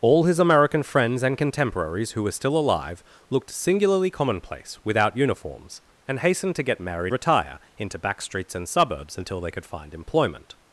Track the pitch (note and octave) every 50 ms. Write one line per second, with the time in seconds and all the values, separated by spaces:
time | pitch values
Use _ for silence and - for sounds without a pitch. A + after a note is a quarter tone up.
0 | - A#2 C#3+ E3 D#3+ F3 F3 D#3+ F3+ E3+ D#3+ D3 D3 C#3+ - D#3 C#3 - - C#3+
1 | A#2+ A#2 B2+ B2+ B2+ C3 C3+ - D3+ C#3+ - - C#3+ A2+ - F#2 E2 D#2 E2+ G2
2 | A2+ - - A2 G#2 G2+ - - - C3+ D3 D#3+ D3+ C3 F#2+ E2 - D#2+ F2 -
3 | - - - - _ _ B2+ C3 - - - - - E3+ F#3+ G3+ G3+ G3 G3 F#3+
4 | F#3 F#3 - - D3 B2+ G#2 F2 - - - C2+ - - - - _ G#2+ G#2 G#2+
5 | G#2 G#2 - B2 C#3+ C3 G2 - - D2+ C2+ - - - - - _ _ _ _
6 | _ - C3+ B2+ - F3+ F#3 - - F#3+ E3 - C#3 B2+ A2+ - F2+ F2+ F2 E2+
7 | F2+ F#2 B2+ C3 - E3 D#3 A2 D#2 C#2 C#2 C#2+ - _ _ - A2 F#2+ - F2
8 | - G2 G2+ - - - - F#2+ F2+ - - F#2 F2+ - - F3 E3+ B2 F2+ C#2
9 | D#2 - - - F#2 - G2 F2+ F2 E2+ - - - - - D#2+ D2+ D2 D#2+ E2
10 | E2 - - D#3+ C#3+ F#2+ D2+ - - _ - _ _ _